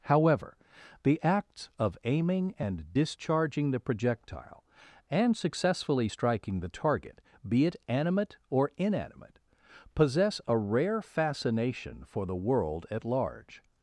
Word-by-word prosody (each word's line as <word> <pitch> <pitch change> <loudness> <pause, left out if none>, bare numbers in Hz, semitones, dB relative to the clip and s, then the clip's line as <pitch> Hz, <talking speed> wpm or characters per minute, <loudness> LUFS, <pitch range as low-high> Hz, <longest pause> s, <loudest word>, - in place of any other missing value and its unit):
However, 150 0 +4 0.5
the 145 +4 +4
acts 200 +6 0
of 105 -6 0
aiming 175 - +1
and 85 -5 -5
discharging 150 - +1
the 125 - -1
projectile, 120 -2 -4 0.5
and 225 +2 +4
successfully 155 - +1
striking 110 -3 -1
the 90 - -7
target, - - -2 0.3
be 130 +6 +4
it 175 - -1
animate 175 - 0
or 135 +1 +3
inanimate, 190 +1 -3 0.5
possess 165 +7 +3
a 115 - +4
rare 120 - +1
fascination 130 - -2
for 100 - -5
the 95 0 -4
world 90 -6 0
at 110 +1 -5
large. 125 +1 -3
140 Hz, 120 wpm, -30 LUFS, 115-170 Hz, 0.5 s, However